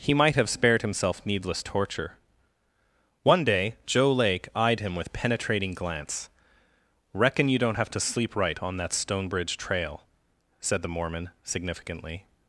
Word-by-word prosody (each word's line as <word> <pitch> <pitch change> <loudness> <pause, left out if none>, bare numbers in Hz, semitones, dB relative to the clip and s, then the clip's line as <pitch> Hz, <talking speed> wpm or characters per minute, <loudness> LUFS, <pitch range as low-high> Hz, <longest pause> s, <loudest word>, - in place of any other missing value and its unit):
He 145 - +3
might 150 +1 +6
have 125 -6 +3
spared 115 -1 +5
himself 100 -5 -2
needless 95 -4 -2
torture. - - -4 1.0
One - - +6
day 105 +5 +2
Joe 135 +3 +4
Lake 115 -9 +2
eyed 115 0 +3
him 100 -4 -5
with 85 - -7
penetrating 110 -6 -1
glance. 80 -5 -6 0.8
"Reckon 135 +7 +4
you 130 -1 +3
don't 115 -3 +1
have 110 0 -1
to 105 - -5
sleep 115 +3 0
right 95 -7 0
on 90 0 -4
that 85 -1 -5
Stonebridge 95 -3 -1
trail," - - -4 0.6
said - - 0
the - - -5
Mormon, 85 +1 -6
significantly. 85 0 -7
100 Hz, 150 wpm, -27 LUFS, 90-115 Hz, 1.0 s, might